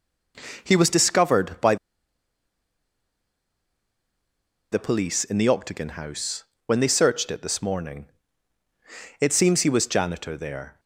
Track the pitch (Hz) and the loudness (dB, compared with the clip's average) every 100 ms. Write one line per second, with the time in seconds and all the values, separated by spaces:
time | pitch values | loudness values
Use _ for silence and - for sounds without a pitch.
0 | _ _ _ - - - - 185 165 175 | _ _ _ -20 -18 -18 0 4 4 4
1 | - 190 175 110 92 - 113 107 _ _ | 4 4 4 4 2 2 2 2 _ _
2 | _ _ _ _ _ _ _ _ _ _ | _ _ _ _ _ _ _ _ _ _
3 | _ _ _ _ _ _ _ _ _ _ | _ _ _ _ _ _ _ _ _ _
4 | _ _ _ _ _ _ _ 104 - 113 | _ _ _ _ _ _ _ -4 0 -2
5 | 92 - - 104 113 - - 92 78 80 | 0 -4 -2 2 2 2 -2 -10 -10 -8
6 | 76 73 - - _ _ - 117 131 - | -12 -8 -8 -10 _ _ -2 0 2 4
7 | 151 - - 165 85 - 101 95 80 71 | 2 2 -8 -8 -6 -6 -4 -6 -8 -12
8 | 71 _ _ _ _ _ _ _ _ - | -18 _ _ _ _ _ _ _ _ -20
9 | - _ 143 - 180 175 156 123 - 101 | -20 _ 0 2 2 2 2 0 0 -2
10 | 87 85 - 76 78 67 67 _ | -2 -6 -10 -10 -8 -10 -12 _